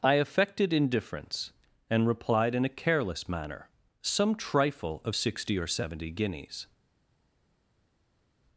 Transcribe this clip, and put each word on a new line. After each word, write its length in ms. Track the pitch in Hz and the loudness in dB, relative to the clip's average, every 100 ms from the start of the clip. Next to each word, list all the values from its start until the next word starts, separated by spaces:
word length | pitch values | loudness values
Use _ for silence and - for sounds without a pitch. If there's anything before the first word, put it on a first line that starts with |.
I 120 | 131 | 4
affected 580 | 143 143 - 196 - 196 | 4 4 2 0 2 2
indifference, 760 | 160 139 120 - 76 - - - _ _ _ _ | 4 4 2 -2 -10 -8 -10 -10 _ _ _ _
and 200 | 113 113 | 2 2
replied 480 | 113 - 110 117 | 0 2 2 4
in 100 | 123 | 2
a 40 | 131 | -2
careless 600 | - 165 160 104 82 - | 0 0 2 0 -4 -4
manner, 400 | 87 76 69 - _ _ _ | -4 -4 -10 -16 _ _ _
"Some 320 | - - 208 | -4 0 0
trifle 680 | 220 - 143 143 - 85 76 | 0 0 2 2 0 -8 -4
of 100 | - | -4
sixty 460 | - 117 - - 98 | -2 -2 -2 -2 -2
or 80 | 82 | -2
seventy 420 | - 80 80 82 | -4 -4 -6 -8
guineas." 580 | 85 104 78 - - - _ _ _ _ _ _ _ _ _ _ _ _ _ _ _ _ _ _ | -2 -2 -4 -10 -14 -16 _ _ _ _ _ _ _ _ _ _ _ _ _ _ _ _ _ _